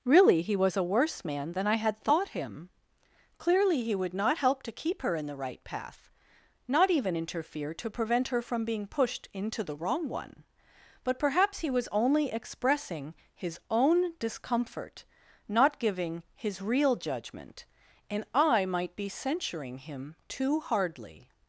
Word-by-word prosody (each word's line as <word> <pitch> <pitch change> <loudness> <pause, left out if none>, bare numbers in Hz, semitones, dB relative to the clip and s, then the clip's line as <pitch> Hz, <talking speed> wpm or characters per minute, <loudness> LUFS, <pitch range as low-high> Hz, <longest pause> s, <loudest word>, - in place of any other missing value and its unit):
Really 270 - +8
he 205 +5 -1
was 190 -1 +3
a 185 -2 0
worse 260 +10 +2
man 145 -1 -4
than 190 +3 -2
I 215 - +5
had 220 -1 -1
thought 340 +7 +3
him. 170 +5 -8 0.7
Clearly 355 -6 +3
he 225 -2 0
would 185 -2 -2
not 200 - +2
help 270 -3 +2
to 230 - -9
keep 345 +5 -2
her 240 -10 0
in 155 -2 -4
the 145 -1 -7
right 135 -2 -7
path, - - -10 0.6
not 320 +9 +5
even 245 - +2
interfere 165 -2 -5
to 225 +7 -6
prevent 240 +3 +1
her 240 -2 0
from 235 -1 -2
being 220 -2 -3
pushed 255 +3 -1
into 215 +2 -4
the 150 -4 -7
wrong 185 - -1
one. - - -8 0.6
But 255 0 0
perhaps 370 +8 +3
he 315 - -1
was 250 -2 0
only 265 +7 +3
expressing 225 - -2 0.2
his 170 -2 -7
own 330 +9 +4
discomfort, 230 +1 -4 0.4
not 265 +8 +4
giving 180 -7 -2
his 195 -3 -5
real 255 +4 +3
judgment, - - -8 0.4
and 210 0 -3
I 245 -8 +5
might 180 -1 -3
be 200 -1 -4
censuring 175 - -4
him 145 +2 -11
too 275 +4 0
hardly. 160 - -3
220 Hz, 160 wpm, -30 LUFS, 175-270 Hz, 0.7 s, Really